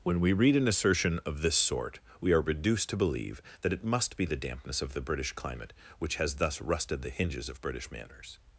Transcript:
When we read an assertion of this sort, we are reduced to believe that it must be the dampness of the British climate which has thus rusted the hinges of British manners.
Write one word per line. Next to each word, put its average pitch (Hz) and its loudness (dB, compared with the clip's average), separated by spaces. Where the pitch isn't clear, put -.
When 87 2
we 90 6
read 123 6
an 135 4
assertion 95 2
of 76 -4
this 82 2
sort, - 0
we 90 4
are 80 6
reduced 78 0
to 107 -2
believe 60 -2
that 92 2
it 90 -4
must 117 0
be 95 0
the 78 -2
dampness 64 -6
of 69 -6
the 69 -4
British 67 -4
climate 60 -10
which - -4
has 71 -2
thus 78 0
rusted 78 -2
the 62 -6
hinges 67 -4
of 62 -12
British 64 -6
manners. - -14